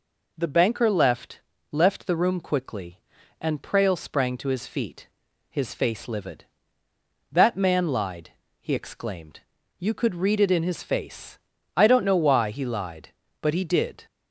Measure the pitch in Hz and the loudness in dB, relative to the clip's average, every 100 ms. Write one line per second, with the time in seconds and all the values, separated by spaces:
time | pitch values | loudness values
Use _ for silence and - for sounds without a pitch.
0 | _ _ _ - 160 151 190 233 233 190 | _ _ _ -6 0 4 2 2 2 4
1 | 135 120 - - _ _ _ 147 185 - | 4 2 -6 -20 _ _ _ 2 2 2
2 | - 165 180 185 - 139 - 104 87 90 | -4 0 0 -2 -2 -4 -2 -10 -10 -16
3 | _ _ _ _ 160 151 - 196 196 175 | _ _ _ _ -4 -4 0 2 2 0
4 | - 147 127 127 139 131 - 139 107 - | -2 -2 -2 -2 -2 -4 -4 -6 -6 -10
5 | - _ _ _ _ 143 127 - 127 113 | -20 _ _ _ _ -6 -6 -2 -2 -2
6 | - 107 95 80 _ _ _ _ _ _ | -6 -8 -8 -14 _ _ _ _ _ _
7 | _ _ _ 147 220 208 190 180 175 120 | _ _ _ 4 4 4 0 2 0 0
8 | 98 87 82 _ _ _ - 131 - - | -2 -6 -16 _ _ _ -4 -4 -4 -10
9 | 117 87 78 - _ _ _ _ 190 - | -8 -8 -12 -20 _ _ _ _ -4 0
10 | 233 180 196 208 196 175 170 165 - 117 | -2 0 0 2 2 2 0 -6 -4 -4
11 | 78 - - - _ _ _ - 214 254 | -4 -16 -18 -20 _ _ _ 2 4 4
12 | 196 185 151 131 107 110 127 110 92 80 | 2 2 4 2 0 -4 -4 -4 -6 -10
13 | - _ _ _ 151 165 170 170 92 - | -18 _ _ _ -2 -2 0 0 -2 -8
14 | - _ _ | -20 _ _